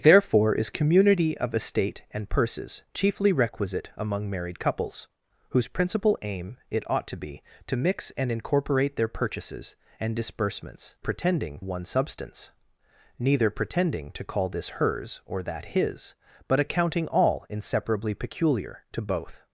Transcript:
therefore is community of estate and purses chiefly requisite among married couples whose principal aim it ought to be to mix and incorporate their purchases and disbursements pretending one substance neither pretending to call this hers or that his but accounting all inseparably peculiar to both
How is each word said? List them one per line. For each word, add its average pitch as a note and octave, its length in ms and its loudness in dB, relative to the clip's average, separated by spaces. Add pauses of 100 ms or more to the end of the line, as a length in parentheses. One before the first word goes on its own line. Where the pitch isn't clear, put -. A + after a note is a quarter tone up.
therefore A2+ 540 6
is - 160 -2
community E3+ 680 4
of A#2+ 160 -2
estate - 560 0
and G#2+ 200 -6
purses - 520 0 (120)
chiefly G3+ 380 2
requisite G#2 640 0
among G#2 360 -2
married F2+ 260 -4
couples - 500 -2 (420)
whose B2 180 2
principal F#3+ 560 0
aim G2 340 -6 (140)
it A2 180 -2
ought C3 180 0
to - 100 -8
be D#2 260 -10 (240)
to B2 100 -2
mix D#3 400 -2
and C3 140 0
incorporate C#3 640 2
their A2+ 140 2
purchases - 680 -4 (240)
and A2+ 160 -2
disbursements - 840 -4
pretending G#2+ 600 -2
one F#2 260 -6
substance - 640 -4 (720)
neither A#2+ 320 4
pretending G#2+ 640 -2
to - 120 -10
call F#2+ 240 -2
this E2 200 -6
hers F2 580 -4
or F#2+ 160 -4
that E2 240 -8
his - 480 -4 (320)
but C3+ 120 2
accounting E3 500 -2
all F#2+ 400 2
inseparably G#2+ 680 -2
peculiar A2+ 680 -2 (100)
to A2+ 100 -4
both F#2+ 400 -6 (100)